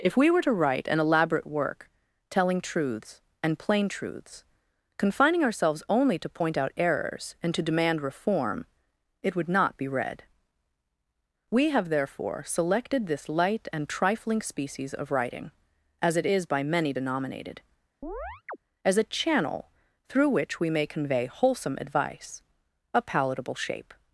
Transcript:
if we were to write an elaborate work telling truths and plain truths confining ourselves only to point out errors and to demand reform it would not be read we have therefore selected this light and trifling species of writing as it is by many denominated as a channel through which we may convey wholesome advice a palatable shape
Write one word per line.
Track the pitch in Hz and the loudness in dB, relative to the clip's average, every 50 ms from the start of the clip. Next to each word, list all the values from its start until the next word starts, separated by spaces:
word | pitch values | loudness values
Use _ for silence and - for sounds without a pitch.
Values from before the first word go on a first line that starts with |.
if | - 185 - | 0 2 4
we | 247 277 330 | 6 6 6
were | 339 359 | 6 4
to | 330 294 | 4 2
write | 233 180 156 139 131 139 - | 2 4 4 2 2 0 0
an | - 151 160 | 0 2 2
elaborate | 156 156 165 160 165 165 165 151 - | 4 4 4 4 4 4 0 -2 -2
work | 147 147 151 135 - - _ - _ _ _ _ _ _ _ _ _ | -4 -4 -2 -2 -2 -4 _ -20 _ _ _ _ _ _ _ _ _
telling | - 196 185 180 185 180 | 0 2 2 2 0 -2
truths | - - - 175 151 131 113 110 - - - _ _ _ _ _ - | -4 -4 -2 -2 -2 -2 -2 -6 -8 -14 -20 _ _ _ _ _ -2
and | 160 160 - | -2 -2 -2
plain | - - 208 208 202 | 0 0 2 2 2
truths | 190 - - - 92 65 - _ - - - _ _ _ _ _ _ _ _ _ _ _ | -2 -4 -6 -8 -8 -10 -10 _ -16 -20 -20 _ _ _ _ _ _ _ _ _ _ _
confining | - - 202 - - 277 302 339 349 302 | 0 0 0 4 4 4 4 6 2 0
ourselves | 240 202 - 180 160 151 156 - | 0 0 2 2 2 2 0 -2
only | - 190 240 285 269 190 | 0 2 4 4 2 2
to | 156 - 160 _ | 0 -4 -8 _
point | - 170 160 156 | -2 -2 0 0
out | 151 135 - - | 0 -2 -2 -2
errors | - 170 175 151 - - - - - - - - _ - | 0 0 2 2 0 -2 -6 -8 -10 -12 -14 -12 _ -4
and | 170 160 | -2 -2
to | - 165 | -2 -2
demand | 160 156 165 165 165 165 156 | 0 0 2 2 2 0 0
reform | 143 135 - - - 214 202 160 127 107 98 - - _ _ _ _ _ _ _ _ _ _ _ - | -2 -6 -8 -4 -2 0 2 2 0 0 -2 -4 -8 _ _ _ _ _ _ _ _ _ _ _ -4
it | 190 185 | -2 -2
would | 180 165 170 | -2 -2 2
not | 180 196 175 - - | 2 2 2 2 0
be | - 135 135 | -4 -6 -2
read | 135 127 110 - - - - _ _ _ _ _ _ _ _ _ _ _ _ _ _ _ _ _ _ _ _ _ _ _ _ _ | -2 -2 -2 -2 -6 -10 -16 _ _ _ _ _ _ _ _ _ _ _ _ _ _ _ _ _ _ _ _ _ _ _ _ _
we | 214 247 294 320 | 2 2 2 4
have | 285 240 185 165 | 2 0 0 2
therefore | 156 147 139 - - - - 98 - - 151 | 0 0 0 -2 -6 -6 -6 -6 -6 -6 -8
selected | - - - 165 170 190 240 - - 277 269 220 | -4 -2 -2 0 2 0 0 0 -2 -2 -2 0
this | 170 151 143 - | -2 -4 -4 -4
light | - 156 165 175 190 220 220 _ - - | -4 0 2 2 2 0 -4 _ -6 -6
and | 156 147 - | -6 -4 -6
trifling | - - 220 202 220 - - 226 220 220 | -2 0 2 2 0 0 -2 -4 -4 -2
species | - - - - 139 135 - - 135 135 - | -4 -6 -6 -6 -8 -6 -6 -8 -8 -8 -8
of | - 147 139 | -8 -4 -2
writing | 143 131 120 123 - - - - _ _ _ _ _ _ _ _ _ _ | -2 -2 -2 -2 -6 -10 -14 -14 _ _ _ _ _ _ _ _ _ _
as | - 175 160 | 0 2 2
it | 170 156 | 2 2
is | 180 196 190 175 | 2 2 2 2
by | _ 143 139 139 | _ 0 0 0
many | 147 165 175 165 143 | 0 0 0 0 0
denominated | 131 131 131 131 127 135 135 131 - - - - - - _ _ _ _ _ _ _ _ - 311 392 494 622 784 988 1077 _ - - _ _ _ _ _ _ | -2 -2 -2 -2 -2 -2 -4 -6 -8 -10 -12 -12 -14 -16 _ _ _ _ _ _ _ _ -12 -10 -8 -8 -10 -10 -12 -14 _ -16 -16 _ _ _ _ _ _
as | 196 185 | 2 2
a | 214 214 _ | 2 0 _
channel | - - - 330 311 247 160 - - 80 - _ _ _ _ _ _ _ _ _ | -4 -2 0 2 2 2 2 0 -4 -8 -10 _ _ _ _ _ _ _ _ _
through | - 262 294 294 | 2 4 4 4
which | 233 151 147 - - - | 4 2 0 -2 -4 -2
we | 175 165 | -2 0
may | 160 151 151 | 2 0 0
convey | - - 160 147 139 135 123 120 | 0 -2 -4 -2 0 0 0 0
wholesome | 135 - - - 262 254 - - 143 135 | -2 -2 2 2 2 2 0 -4 -6 -4
advice | - - 143 - 147 - - - - - - - - _ _ _ _ _ _ _ _ _ _ - | -4 -8 -2 0 0 0 0 -6 -14 -16 -18 -18 -20 _ _ _ _ _ _ _ _ _ _ 0
a | 240 | 0
palatable | - - - 156 135 131 131 135 127 - 127 | 0 2 0 2 2 2 0 -4 -6 -8 -6
shape | - - - - - - _ - _ _ _ | -6 -6 -6 -6 -8 -10 _ -20 _ _ _